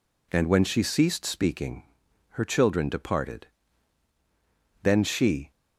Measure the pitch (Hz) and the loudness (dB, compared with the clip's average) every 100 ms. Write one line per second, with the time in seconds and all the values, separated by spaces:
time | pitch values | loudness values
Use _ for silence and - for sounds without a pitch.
0 | _ _ _ 85 80 95 95 - 98 - | _ _ _ -2 4 4 4 0 0 2
1 | 165 - - - 85 - 65 62 _ _ | 0 0 -8 -2 -2 -2 -8 -10 _ _
2 | _ _ _ - 117 - 120 87 73 76 | _ _ _ -8 -4 2 2 2 -2 -4
3 | - 85 64 58 - _ _ _ _ _ | -4 -4 -4 -12 -18 _ _ _ _ _
4 | _ _ _ _ _ _ _ _ 98 104 | _ _ _ _ _ _ _ _ 2 2
5 | 98 - 117 71 71 _ _ | 0 0 0 0 -8 _ _